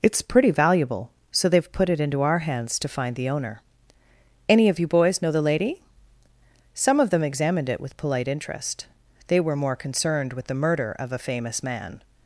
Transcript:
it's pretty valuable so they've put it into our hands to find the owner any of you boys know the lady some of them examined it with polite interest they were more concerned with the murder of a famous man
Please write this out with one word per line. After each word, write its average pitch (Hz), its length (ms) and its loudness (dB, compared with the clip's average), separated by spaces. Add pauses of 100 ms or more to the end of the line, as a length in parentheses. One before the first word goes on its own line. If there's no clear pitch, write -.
it's - 200 2
pretty 254 260 4
valuable 147 640 0 (200)
so - 160 0
they've 170 240 2
put 185 180 0
it 165 100 0
into 143 240 -2
our 160 160 2
hands 127 400 -4
to - 80 -6
find 123 280 -6
the 127 140 -4
owner 131 320 -6 (880)
any 220 180 8
of 175 120 2
you 170 80 0
boys 170 340 4
know 165 100 0
the 156 120 2
lady 160 340 0 (960)
some 277 260 2
of 247 120 2
them 165 120 2
examined 151 460 0
it 120 100 -2
with - 180 -12
polite 131 300 -2
interest 151 600 -8 (400)
they 175 120 4
were 156 160 0
more 139 200 -2
concerned 139 580 -4
with 123 140 -10
the 131 80 -4
murder 147 420 -2
of 127 140 -8
a 127 80 -6
famous 120 420 -6
man 113 400 -10 (240)